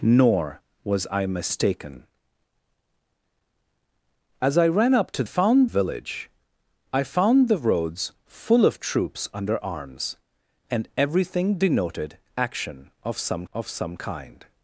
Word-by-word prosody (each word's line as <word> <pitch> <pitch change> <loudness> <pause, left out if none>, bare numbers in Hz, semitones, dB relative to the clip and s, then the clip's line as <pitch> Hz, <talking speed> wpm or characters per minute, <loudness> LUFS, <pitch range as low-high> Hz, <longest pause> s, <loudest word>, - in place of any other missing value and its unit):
"Nor 110 - +4 0.2
was 100 -2 0
I 100 0 0
mistaken. 80 -7 -2 2.3
As 135 +4 +2
I 170 -1 +7
ran 220 +10 +4
up 245 - +2
to - - -1
found 230 +7 +4
village 100 - -3 0.6
I 135 +1 +2
found 230 - +4
the 215 -5 +3
roads 85 - -1
full 230 -1 +3
of - - +3
troops - - -2
under 100 +2 -2
arms, 70 -9 -6 0.5
and 110 -2 -1
everything 180 +6 +1
denoted 90 - -1 0.2
action 95 - -4
of - - -5
some 90 - -3
of 115 -3 -6
some 85 -2 -5
kind. - - -10
115 Hz, 120 wpm, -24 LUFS, -, 2.3 s, I